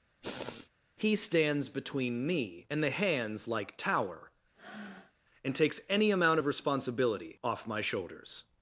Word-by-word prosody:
He 215 -1 +2
stands 155 - +5
between 130 -2 -4
me 115 - -3
and 150 +1 -2
the 145 - +2
hands 120 - 0
like 110 -4 -5
tower, - - -2 1.1
and 135 -1 -1
takes 155 -1 +4
any 210 +2 +4
amount 165 -4 +4
of 155 - +1
responsibility 130 -3 -1
off - - -4
my - - -4
shoulders. - - -5
145 Hz, 125 wpm, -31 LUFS, 125-165 Hz, 1.1 s, stands